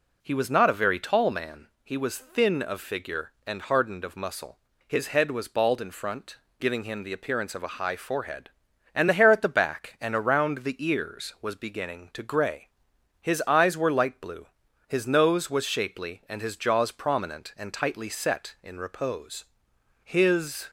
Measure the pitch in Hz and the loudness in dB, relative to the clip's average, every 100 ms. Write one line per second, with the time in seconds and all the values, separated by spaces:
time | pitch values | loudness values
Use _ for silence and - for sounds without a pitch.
0 | _ _ - 135 127 139 226 101 104 90 | _ _ -4 -2 2 4 4 4 2 2
1 | - 214 240 92 80 76 - _ _ 135 | 2 2 2 0 -6 -14 -20 _ _ -4
2 | 131 - - - 226 156 120 98 - 95 | -4 -6 -6 2 4 2 -2 -6 -6 -8
3 | - 80 78 _ - 104 - 135 113 92 | -4 -6 -8 _ -10 -10 0 2 2 -4
4 | 90 92 95 - 65 - _ _ _ 139 | -8 -6 -8 -8 -14 -18 _ _ _ -4
5 | 135 147 151 123 107 113 113 123 98 - | 2 0 2 -2 -2 2 4 2 -2 -6
6 | 101 120 - - _ _ 123 120 107 107 | -6 -6 -12 -20 _ _ -2 -2 -4 -8
7 | 95 95 - 123 101 95 87 - 92 92 | -6 -8 -4 -4 -4 -8 -10 -4 -4 -4
8 | - 135 98 67 - _ _ _ _ - | -6 -6 -6 -12 -14 _ _ _ _ 0
9 | 170 185 226 220 196 120 82 78 - _ | 2 8 8 8 4 2 2 -2 -16 _
10 | 113 113 110 139 151 139 135 131 156 135 | -2 0 2 2 2 -2 -4 -4 -2 -2
11 | - - - - 107 101 110 104 87 87 | -4 -10 -14 -8 -10 -8 -10 -8 -8 -10
12 | 90 - 113 147 131 76 - _ _ _ | -14 -12 -2 0 0 -2 -16 _ _ _
13 | _ _ - 160 - 151 180 160 160 135 | _ _ -2 -2 4 4 4 2 0 2
14 | 131 - 87 82 - _ _ _ _ 131 | 0 -2 -12 -12 -16 _ _ _ _ -4
15 | 120 147 160 175 - 139 - - 98 - | 2 4 6 4 0 -2 -2 -2 -4 -6
16 | 87 92 - 107 110 104 120 113 117 - | -10 -10 -12 -6 -6 -2 2 4 2 -2
17 | 147 135 87 78 - - 101 - 143 - | 0 0 -2 -10 -14 -12 -12 -2 -2 -2
18 | 110 - 160 87 - - 95 90 90 - | -10 -4 -2 -2 -6 -18 -16 -10 -10 -6
19 | 135 92 71 - - _ _ _ _ _ | -4 -4 -10 -16 -18 _ _ _ _ _
20 | - 170 185 175 156 - - | -2 4 4 4 -2 -10 -12